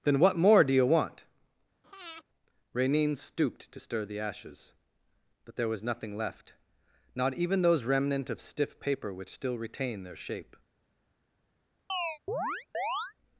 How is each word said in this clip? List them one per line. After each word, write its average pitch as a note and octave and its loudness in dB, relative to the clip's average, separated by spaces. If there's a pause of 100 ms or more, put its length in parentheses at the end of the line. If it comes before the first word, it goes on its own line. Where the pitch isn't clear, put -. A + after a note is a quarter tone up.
"Then C#3 4
what F3 6
more F#3+ 8
do C3+ 2
you C3 6
want?" C#3 2 (1500)
Rénine C#3+ 2
stooped - -4
to - -14
stir A2 -6
the G2+ -8
ashes. G2+ -10 (720)
But A#2 -16
there A#2 0
was G#2 -4
nothing A2+ -6
left, G#2 -6 (640)
not C3 0
even F3 0
those E3+ 4
remnant C#3 0
of A#2+ -4
stiff - -4
paper B2+ -4
which F#2+ -10
still B2 -6
retain A2+ -6
their F2+ -12
shape. - -10 (2750)